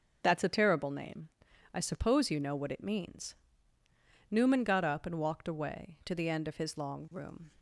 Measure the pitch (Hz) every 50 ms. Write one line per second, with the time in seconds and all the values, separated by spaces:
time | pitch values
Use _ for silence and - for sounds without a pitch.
0 | _ _ _ _ - 180 175 - - 180 - - 214 208 170 143 147 139 143 143
1 | 143 - - - 160 156 _ _ - _ - - - - - 175 165 - 156 -
2 | - 226 254 302 254 - 160 151 143 143 143 139 143 139 143 - - 196 214 208
3 | - - - - - - - _ _ _ _ _ _ _ _ _ _ _ _ _
4 | _ _ _ _ _ _ 208 220 247 262 269 262 233 214 190 190 180 151 147 -
5 | - 180 170 165 151 156 160 - - - 160 151 151 143 - - - - 160 _
6 | - - 185 170 165 165 160 160 156 156 - - 160 151 - - 147 139 139 143
7 | 147 160 165 180 143 - - - 170 151 _ -